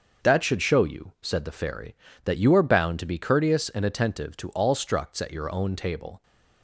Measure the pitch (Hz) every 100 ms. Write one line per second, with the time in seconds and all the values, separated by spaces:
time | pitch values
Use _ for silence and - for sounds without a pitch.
0 | _ _ 117 151 - 107 - 139 82 67
1 | 90 _ - 87 73 - 78 52 - _
2 | - - - 82 113 190 151 101 82 82
3 | 87 87 - 139 156 156 - 104 101 -
4 | 117 101 76 - 90 - 110 135 - 87
5 | - - - 80 76 92 98 92 92 82
6 | - - _ _ _ _